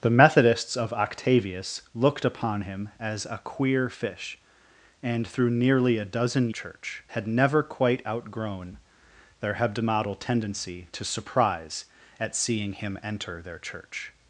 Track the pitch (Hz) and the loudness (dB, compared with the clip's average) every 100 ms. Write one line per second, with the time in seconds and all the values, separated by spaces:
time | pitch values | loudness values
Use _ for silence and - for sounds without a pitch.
0 | 117 120 151 - 117 113 - 127 113 117 | 4 10 10 10 6 4 -2 -4 -4 -2
1 | 104 - - 127 98 92 95 - _ 117 | -2 0 4 4 2 -8 -10 -12 _ 2
2 | 135 139 127 - 117 104 98 98 104 - | 2 2 -2 -2 -4 -4 -6 -8 -10 -8
3 | 110 107 - 104 - - 135 131 127 - | -8 -6 -8 -10 -10 -2 0 0 -2 -4
4 | 107 90 - - _ _ _ _ _ _ | -8 -8 -14 -16 _ _ _ _ _ _
5 | 120 117 113 - 120 120 123 135 123 113 | -4 -4 -4 0 2 4 4 4 4 2
6 | 98 117 120 135 120 110 85 - - - | -2 -2 0 0 0 -4 -12 -14 -14 -14
7 | - 117 104 113 135 151 147 - 127 127 | -8 -6 -2 2 4 4 0 0 2 2
8 | - 113 110 113 110 95 90 - _ _ | -4 -8 -8 -8 -6 -8 -10 -14 _ _
9 | _ - _ _ 104 101 117 104 113 110 | _ -20 _ _ -4 0 -2 0 0 0
10 | 110 98 - 120 107 101 - 87 87 - | -2 -6 -2 -2 -2 -8 -10 -12 -14 -10
11 | - - - 131 110 85 80 - - _ | -8 -8 -2 2 2 0 -8 -14 -14 _
12 | - _ 110 - - 110 101 95 104 98 | -20 _ -6 -4 -2 -2 -4 -6 -8 -8
13 | 107 104 - 85 85 82 - 85 - - | -8 -8 -8 -10 -12 -14 -14 -14 -14 -14
14 | - _ | -14 _